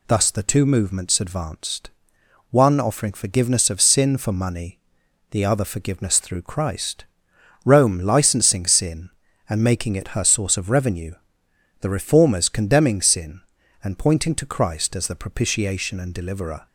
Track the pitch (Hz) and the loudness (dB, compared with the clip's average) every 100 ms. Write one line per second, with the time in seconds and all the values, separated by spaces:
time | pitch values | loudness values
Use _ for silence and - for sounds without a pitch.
0 | - 117 - - 101 139 139 127 98 95 | 0 0 2 0 0 2 4 2 0 -4
1 | 90 - 90 92 80 - - - - _ | -2 -2 -2 -6 -8 -10 -10 -10 -14 _
2 | _ _ _ _ _ 120 139 143 117 - | _ _ _ _ _ 4 4 4 0 -4
3 | 107 - 101 123 120 123 - 98 - - | -8 -6 -2 0 0 0 0 2 2 4
4 | 139 135 - 92 92 87 87 - _ _ | 2 0 -2 -2 -4 -6 -10 -14 _ _
5 | _ _ _ 107 101 101 95 104 92 92 | _ _ _ -2 0 0 -2 -6 -8 -6
6 | 95 - - 90 - - 151 85 - - | -2 -2 -2 -10 -6 -4 -4 -4 -8 -10
7 | - _ _ _ _ _ 120 143 123 90 | -18 _ _ _ _ _ 6 6 6 0
8 | 95 131 147 120 - 95 87 - 90 80 | 2 4 4 2 2 0 0 0 0 -10
9 | 87 _ _ _ - 107 117 117 117 95 | -16 _ _ _ -4 2 2 2 -2 -6
10 | - 107 90 - 98 - 90 135 131 87 | -4 -2 0 0 0 -2 2 2 2 -4
11 | 82 - _ _ _ _ _ _ 98 95 | -8 -14 _ _ _ _ _ _ -4 -4
12 | - 151 165 92 - - 101 143 151 101 | 4 6 6 4 -2 -2 2 4 2 0
13 | - 95 78 87 _ _ _ _ 101 92 | 0 -2 -4 -18 _ _ _ _ -8 -6
14 | 147 156 170 156 135 - 101 78 - 95 | -2 0 0 -4 -6 -2 -2 -2 -6 -6
15 | - - 101 - 117 - 101 95 - 95 | -8 -8 -10 -4 -2 -2 -4 -4 -6 -8
16 | 90 90 90 98 82 78 _ | -8 -8 -8 -8 -8 -10 _